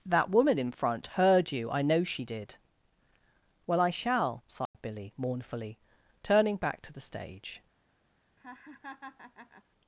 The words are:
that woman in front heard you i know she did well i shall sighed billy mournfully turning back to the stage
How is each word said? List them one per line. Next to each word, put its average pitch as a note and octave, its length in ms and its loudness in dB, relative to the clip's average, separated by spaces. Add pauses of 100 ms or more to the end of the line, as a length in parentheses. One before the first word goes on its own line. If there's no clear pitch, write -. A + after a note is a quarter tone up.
that F3+ 280 2
woman B3 260 4
in B2 140 0
front A#2+ 340 -2 (140)
heard F#3 320 6
you A#2 220 -4
i C#3 100 0
know D#3+ 220 4
she C3+ 200 -6
did A2 320 -10 (1080)
well F3 140 2
i F3 100 4
shall F3 560 -2
sighed - 340 -8
billy G#2+ 360 -10
mournfully B2 600 -6 (460)
turning G#3 320 4
back - 280 -4
to - 100 -16
the C#3+ 80 -14
stage - 600 -8 (2250)